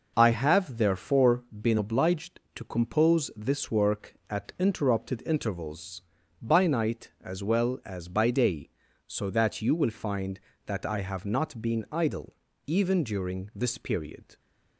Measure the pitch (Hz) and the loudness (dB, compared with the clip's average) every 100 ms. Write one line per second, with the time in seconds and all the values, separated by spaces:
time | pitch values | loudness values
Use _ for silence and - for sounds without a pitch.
0 | _ - 117 117 139 190 175 113 107 95 | _ 4 4 4 2 2 0 0 2 2
1 | - 139 127 120 - 107 117 110 104 110 | 0 4 4 4 -4 -4 0 0 0 0
2 | 165 180 - - _ - - 120 113 - | 2 0 -6 -20 _ -16 -4 -2 0 4
3 | 160 170 147 - 107 143 - 110 104 104 | 4 4 0 -6 -4 -4 0 2 2 0
4 | - _ _ 104 - - 190 185 139 113 | -6 _ _ -8 -8 -2 -2 2 0 0
5 | - 120 - 156 117 87 78 78 - - | -2 -6 -2 -2 -2 -4 -8 -8 -14 -18
6 | _ _ _ _ 117 165 185 123 110 117 | _ _ _ _ 2 2 4 2 0 -2
7 | - _ 95 95 101 117 120 127 - 92 | -12 _ -10 -6 0 2 2 -2 -8 -10
8 | 85 95 117 127 117 80 - _ _ _ | -4 0 2 2 2 0 -10 _ _ _
9 | _ - 98 107 110 - 110 170 131 - | _ -6 -2 0 0 0 -2 2 0 -2
10 | 107 98 95 95 _ _ - 98 - 98 | -4 -4 -4 -8 _ _ -8 -6 -4 -4
11 | 95 95 98 117 156 113 113 113 - 160 | -4 -6 -2 -2 -2 -4 -2 -2 -4 -2
12 | 165 92 - _ _ _ - 175 185 190 | -2 -2 -10 _ _ _ -2 0 2 0
13 | 117 101 92 92 98 98 120 - - 98 | 0 -2 -2 -4 -8 -4 -4 -4 -4 -4
14 | 76 - - - _ _ _ | -4 -12 -20 -20 _ _ _